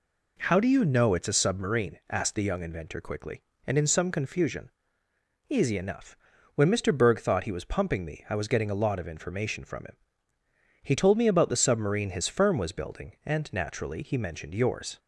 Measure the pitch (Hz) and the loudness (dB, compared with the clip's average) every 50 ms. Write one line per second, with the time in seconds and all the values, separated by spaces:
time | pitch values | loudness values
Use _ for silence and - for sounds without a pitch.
0 | _ _ _ _ _ _ _ _ - - 170 190 220 254 269 269 226 151 127 120 | _ _ _ _ _ _ _ _ -2 2 2 4 4 4 4 4 4 4 4 4
1 | 120 113 92 85 - - 101 - - 101 92 95 95 92 113 117 101 80 - - | 4 4 4 2 0 0 0 0 0 0 -2 -2 -4 -2 -2 -2 -2 -4 -10 -16
2 | _ _ 104 107 - - - 107 101 101 90 90 85 82 80 82 80 76 - 82 | _ _ -6 -4 -4 -2 -2 -2 -2 -2 -2 -4 -6 -8 -10 -10 -12 -10 -10 -12
3 | - - 73 - - - 55 - _ _ _ _ _ - 131 147 151 147 - 185 | -8 -8 -10 -10 -8 -12 -12 -14 _ _ _ _ _ 0 0 2 2 4 2 2
4 | 175 185 - 165 139 - - 175 170 135 - 78 - - _ _ _ _ _ _ | 0 0 -2 -4 -4 -4 -2 0 0 0 -2 -6 -12 -12 _ _ _ _ _ _
5 | _ _ _ _ _ _ _ _ _ _ 302 247 165 120 104 92 90 98 - - | _ _ _ _ _ _ _ _ _ _ 0 0 2 2 0 -2 -4 -6 -8 -10
6 | - - - _ _ _ _ _ _ _ _ - 143 165 226 233 - 233 180 131 | -12 -20 -20 _ _ _ _ _ _ _ _ 4 4 4 4 2 2 0 4 6
7 | 123 120 113 - - 117 101 90 - - 92 87 - _ - - 202 180 139 98 | 6 6 6 4 0 0 0 0 0 -4 -6 -6 -6 _ -2 -2 0 0 -2 -4
8 | 87 76 - - - - 107 104 107 104 - 113 110 104 101 98 110 107 101 90 | -4 -8 -12 -14 -8 -6 -4 -4 -2 0 0 0 0 0 -2 0 0 0 -2 -4
9 | 82 85 80 78 - 85 87 98 107 - - - - - - - - - _ _ | -6 -10 -12 -10 -10 -10 -6 -6 -6 -6 -6 -8 -8 -10 -12 -10 -10 -14 _ _
10 | _ _ _ _ _ _ _ _ _ _ _ _ _ _ _ _ _ - 139 - | _ _ _ _ _ _ _ _ _ _ _ _ _ _ _ _ _ -2 0 4
11 | - 190 208 220 240 220 185 175 151 - 123 - - - 120 113 107 101 104 104 | 6 6 6 6 4 4 6 4 4 4 2 0 2 2 2 0 0 -2 -2 -2
12 | 104 98 90 95 - - - - 196 208 180 120 87 82 - - - - - - | -2 -4 -4 -4 -6 -4 0 2 2 2 2 0 -2 -4 -4 -6 -8 -8 -8 -14
13 | - - - _ _ - 151 156 151 - - 98 80 69 - - - 69 - - | -16 -16 -18 _ _ -4 -4 -4 -4 -4 -4 -4 -4 -4 -6 -8 -8 -6 -6 -8
14 | 143 - 143 127 107 87 78 - - 73 87 107 127 117 - - - - - _ | -6 -4 -4 -4 -4 -4 -8 -10 -12 -8 0 2 2 2 2 -2 -10 -14 -14 _
15 | _ | _